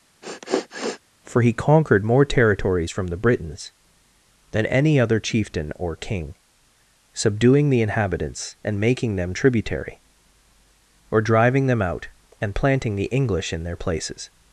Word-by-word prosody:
For 125 - 0
he 120 -1 +4
conquered 150 -5 +4
more 120 +6 +5
territories 100 - +2
from 95 -4 -5
the 85 - -6
Britons 95 -8 -2 0.8
than 110 +1 0
any 140 +2 +3
other 115 -2 +3
chieftain 105 -8 -3
or 85 -3 -6
king, - - -8 0.8
subduing 125 +7 +4
the 125 -4 +3
inhabitants 100 - -3
and 105 -1 -4
making 120 -1 0
them 90 0 -4
tributary, 115 -1 -1 1.1
or 110 - +4
driving 120 +5 +3
them 120 -5 +2
out 85 -2 -5 0.3
and 105 -3 -4
planting 135 -5 0
the 100 0 -3
English 130 +1 -1
in 80 +1 -6
their 85 0 -8
places. - - -6
110 Hz, 130 wpm, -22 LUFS, 100-125 Hz, 1.1 s, more